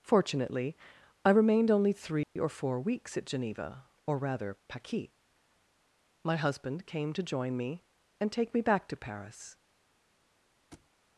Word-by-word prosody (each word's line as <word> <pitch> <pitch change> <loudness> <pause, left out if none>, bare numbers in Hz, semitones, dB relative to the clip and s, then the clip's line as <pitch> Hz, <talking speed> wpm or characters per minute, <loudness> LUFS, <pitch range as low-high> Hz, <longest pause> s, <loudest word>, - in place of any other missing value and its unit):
Fortunately 140 - +2 0.5
I 195 - +8
remained 220 +2 +7
only 200 -1 +6
three 155 -6 -4
or 160 - +1
four 130 -4 -3
weeks 240 - -3
at - - -4
Geneva, 130 0 -5 0.2
or 150 -1 +1
rather 130 -8 -4
Paquis. - - -6 1.1
My 165 0 +1
husband 145 +1 -2
came 155 -2 -3
to 190 - -1
join 130 -7 -3
me 130 +8 -5 0.4
and 210 +1 0
take 230 +1 -1
me 235 - +4
back 210 -5 +3
to 150 - -6
Paris. 105 -3 -12
150 Hz, 135 wpm, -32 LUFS, 130-200 Hz, 1.1 s, I